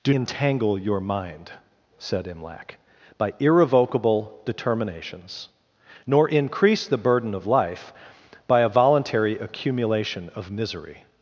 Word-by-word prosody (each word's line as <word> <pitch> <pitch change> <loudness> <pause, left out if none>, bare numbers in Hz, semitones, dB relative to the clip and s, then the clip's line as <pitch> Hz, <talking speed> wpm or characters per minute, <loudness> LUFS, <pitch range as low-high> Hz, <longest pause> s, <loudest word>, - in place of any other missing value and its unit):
"Do 140 - +3
entangle 130 -5 0
your 100 0 -3
mind," 95 -5 -7 0.5
said 90 - -5
Imlac, 80 -2 -14 0.4
"by - - -2
irrevocable 125 -8 +3
determinations, 100 - -6 0.6
nor 145 +4 +4
increase 195 +9 +2
the - - -1
burden 125 -4 +1
of 95 -1 -9
life - - 0 0.5
by 125 -1 +5
a 115 - +4
voluntary 125 -3 +3
accumulation 110 - -4
of 95 - -11
misery. 110 -1 -8
115 Hz, 110 wpm, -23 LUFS, 100-135 Hz, 0.6 s, by